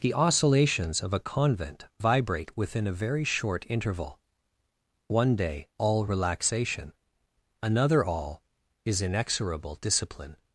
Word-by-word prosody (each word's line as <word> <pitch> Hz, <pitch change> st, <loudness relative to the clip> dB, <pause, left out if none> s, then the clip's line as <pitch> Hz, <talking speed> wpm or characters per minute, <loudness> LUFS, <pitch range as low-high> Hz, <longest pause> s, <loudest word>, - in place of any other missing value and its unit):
The 125 Hz, -, +1 dB
oscillations 140 Hz, -, +4 dB
of 95 Hz, -, -6 dB
a 100 Hz, -, 0 dB
convent 135 Hz, -, -1 dB, 0.2 s
vibrate 115 Hz, -, +1 dB
within 105 Hz, 0 st, -3 dB
a -, -, -3 dB
very 125 Hz, +11 st, -2 dB
short 105 Hz, -10 st, -1 dB
interval. 105 Hz, -7 st, -4 dB, 0.9 s
One 120 Hz, +3 st, +3 dB
day 80 Hz, -8 st, -4 dB
all 110 Hz, -1 st, +1 dB
relaxation, 100 Hz, +4 st, -1 dB, 0.7 s
another 135 Hz, +8 st, +4 dB
all 80 Hz, -3 st, -5 dB, 0.4 s
is 105 Hz, -4 st, 0 dB
inexorable 90 Hz, -6 st, -2 dB
discipline. 75 Hz, +2 st, -1 dB
110 Hz, 115 wpm, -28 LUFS, 90-120 Hz, 0.9 s, oscillations